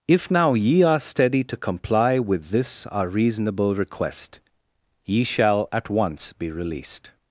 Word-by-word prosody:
If 175 Hz, +3 st, +3 dB
now 170 Hz, -5 st, +4 dB
ye 120 Hz, -, +4 dB
are 160 Hz, -2 st, +4 dB
steady 130 Hz, -1 st, +2 dB
to 120 Hz, -, -7 dB
comply 110 Hz, +6 st, 0 dB
with 95 Hz, -9 st, -2 dB
this 120 Hz, +5 st, +1 dB
our 100 Hz, -3 st, -3 dB
reasonable 105 Hz, -1 st, 0 dB
request, 100 Hz, -1 st, -4 dB, 0.7 s
ye 110 Hz, +5 st, +1 dB
shall 105 Hz, -3 st, +2 dB
at 115 Hz, -1 st, -4 dB
once 105 Hz, -8 st, -2 dB
be 85 Hz, -, -7 dB
released." 85 Hz, 0 st, -6 dB
110 Hz, 150 wpm, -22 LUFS, 100-125 Hz, 0.7 s, now